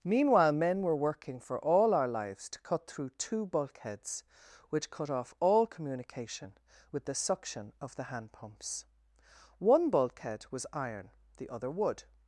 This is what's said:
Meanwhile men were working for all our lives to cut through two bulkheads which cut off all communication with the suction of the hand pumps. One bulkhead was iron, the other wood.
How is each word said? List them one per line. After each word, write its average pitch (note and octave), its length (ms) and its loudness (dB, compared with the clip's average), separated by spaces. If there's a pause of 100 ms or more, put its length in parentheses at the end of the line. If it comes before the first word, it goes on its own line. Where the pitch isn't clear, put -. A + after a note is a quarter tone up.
Meanwhile G#3 500 6
men E3+ 280 2
were E3+ 140 2
working C#3+ 440 -4
for B2 200 -6
all G3+ 340 4
our C#3 140 4
lives G#2+ 420 -6
to - 100 -14
cut - 280 -4
through C3+ 240 -8
two - 340 -4
bulkheads C#3 800 -6 (460)
which D#3 200 -2
cut D3 220 -6
off B2+ 280 -4
all G#3+ 280 4
communication C#3 880 -10 (380)
with D3 120 -6
the C#3 100 -4
suction - 680 -6
of C3+ 160 -12
the B2+ 80 -8
hand A2+ 260 -10
pumps. - 540 -14 (760)
One C#4+ 300 6
bulkhead B2+ 640 0
was C3 220 -8
iron, A2 380 -8 (260)
the - 120 -12
other B2 200 -6
wood. E3+ 360 -4 (220)